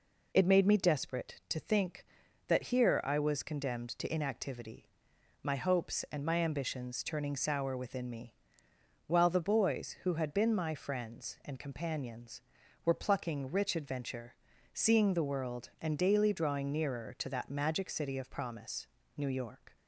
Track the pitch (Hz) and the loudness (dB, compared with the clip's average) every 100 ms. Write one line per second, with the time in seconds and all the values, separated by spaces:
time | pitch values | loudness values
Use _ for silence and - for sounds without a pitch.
0 | _ _ _ - 175 196 190 208 175 147 | _ _ _ 2 6 6 6 4 4 2
1 | - 127 - - _ 156 - 208 185 - | -2 -6 -8 -14 _ -8 0 0 0 -6
2 | - _ _ _ - 170 - 247 220 143 | -20 _ _ _ 0 0 2 2 4 2
3 | - 147 147 147 - 147 135 120 120 - | 0 0 0 -2 -4 -4 -2 -4 -6 -8
4 | - 160 143 117 - 123 110 - _ _ | -4 -2 -4 -4 -8 -8 -10 -14 _ _
5 | _ _ _ _ 147 139 180 180 - - | _ _ _ _ -4 -2 2 2 2 -8
6 | - 147 151 170 165 147 131 127 123 123 | -6 -4 0 0 0 0 -4 -6 -6 -6
7 | - 151 143 139 - 143 135 131 123 127 | -4 -4 -2 -2 -2 -2 -2 -4 -4 -4
8 | 123 117 120 _ _ _ _ _ _ _ | -4 -6 -10 _ _ _ _ _ _ _
9 | - 170 175 175 165 220 180 131 - - | 0 4 6 4 2 4 4 0 -6 -4
10 | 185 160 151 196 226 214 165 156 - 131 | -2 0 0 2 2 2 0 -4 -4 -4
11 | 113 113 - - - 131 143 - 165 156 | -6 -10 -12 -12 -10 -8 -8 -6 -2 -2
12 | 123 113 120 - _ _ - _ - 160 | -4 -8 -14 -18 _ _ -20 _ 0 2
13 | - 196 - 147 131 180 202 165 139 127 | 4 2 2 -2 0 0 0 -2 -2 -6
14 | 117 120 120 _ _ _ _ - - 226 | -4 -8 -12 _ _ _ _ -2 4 6
15 | 208 170 143 139 127 123 - _ 160 151 | 6 2 0 0 -2 -4 -10 _ -2 0
16 | 180 208 214 190 151 143 139 151 151 120 | 4 4 4 2 0 0 -2 0 -2 -2
17 | 113 - 131 131 - 143 147 160 185 - | -8 -8 -4 -4 -4 -2 0 -2 -4 -4
18 | 143 135 127 - 123 113 107 - - _ | -4 -4 -6 -6 -6 -8 -10 -12 -12 _
19 | _ - 143 131 117 127 - _ | _ -4 -2 -2 -4 -10 -20 _